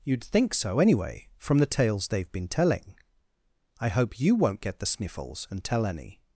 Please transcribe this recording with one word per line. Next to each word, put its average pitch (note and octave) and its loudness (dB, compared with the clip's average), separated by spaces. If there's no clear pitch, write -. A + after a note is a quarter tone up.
You'd C3 -2
think A3+ 2
so, G2+ -2
anyway, G#2+ 2
from C#3+ 2
the C#3+ 6
tales A2 0
they've F#2+ -4
been F2+ -6
telling. C3+ -2
I A#2+ -2
hope A2+ -2
you F3+ 4
won't B2 0
get - -6
the - -8
sniffles - -8
and F#2+ -8
tell A#2 0
any." D#2+ -10